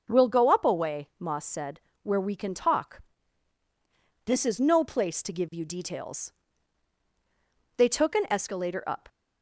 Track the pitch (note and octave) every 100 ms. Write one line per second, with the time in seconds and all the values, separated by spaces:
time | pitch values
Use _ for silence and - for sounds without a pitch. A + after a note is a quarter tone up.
0 | - A#3+ B3+ B3 B3 G#4 C4 F3 D#3+ D3
1 | C#3+ _ F3 D3+ - E3 C#3+ D3+ _ _
2 | G3+ G3+ F#3+ G3 G3+ F#3 E4 A3+ - -
3 | - _ _ _ _ _ _ _ _ _
4 | _ _ - B3 C4 G3+ C#4 E4 C#4+ C4
5 | F#3 - - F3 E3+ E3 D#3 F3 F3+ E3+
6 | - D3 - _ _ _ _ _ _ _
7 | _ _ _ _ _ _ _ - A#3+ -
8 | D#4 G#4+ G4+ G3+ - F#3+ F3+ F3+ - -
9 | - _ _ _